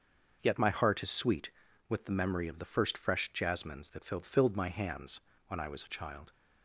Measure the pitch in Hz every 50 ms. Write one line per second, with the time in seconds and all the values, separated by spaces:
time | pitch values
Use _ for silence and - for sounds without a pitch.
0 | _ _ _ _ _ _ _ _ - 120 101 - 113 104 95 - - 107 98 -
1 | - - - - - 127 101 73 - - _ - _ _ _ _ _ _ 113 -
2 | - - 98 95 92 98 92 87 85 82 78 80 85 - - 120 107 - - -
3 | - - 92 92 - - - - 98 87 87 85 - 82 71 69 76 - - -
4 | - - 101 87 - - - 139 131 123 98 101 92 87 87 - 104 87 71 69
5 | 67 - - - _ _ _ _ _ _ 98 85 76 76 71 71 - - - -
6 | 98 76 71 76 87 - _ _ _ _ _ _